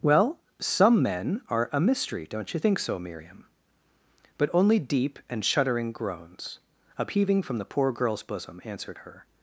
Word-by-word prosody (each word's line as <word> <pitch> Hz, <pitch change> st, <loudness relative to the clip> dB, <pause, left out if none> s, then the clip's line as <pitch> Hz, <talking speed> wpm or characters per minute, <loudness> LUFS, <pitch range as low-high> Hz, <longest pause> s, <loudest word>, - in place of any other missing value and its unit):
Well, 180 Hz, -, +4 dB, 0.2 s
some 215 Hz, +3 st, +5 dB
men 95 Hz, -, -1 dB
are 115 Hz, 0 st, 0 dB
a 145 Hz, -, +1 dB
mystery 235 Hz, -, +1 dB
don't 110 Hz, 0 st, -7 dB
you 165 Hz, -, -1 dB
think 200 Hz, +3 st, +2 dB
so, -, -, -2 dB
Miriam?" 85 Hz, -2 st, -13 dB, 0.9 s
But 150 Hz, -, +2 dB
only 205 Hz, +5 st, +6 dB
deep 140 Hz, -2 st, -1 dB
and 115 Hz, -4 st, -5 dB
shuddering 120 Hz, -1 st, +2 dB
groans, 90 Hz, -6 st, -8 dB, 0.4 s
upheaving 200 Hz, -1 st, +1 dB
from 125 Hz, -7 st, -4 dB
the 100 Hz, -, -5 dB
poor 135 Hz, +4 st, 0 dB
girl's 120 Hz, -4 st, -2 dB
bosom, -, -, -9 dB
answered -, -, -9 dB
her. -, -, -18 dB
135 Hz, 160 wpm, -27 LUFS, -, 0.9 s, only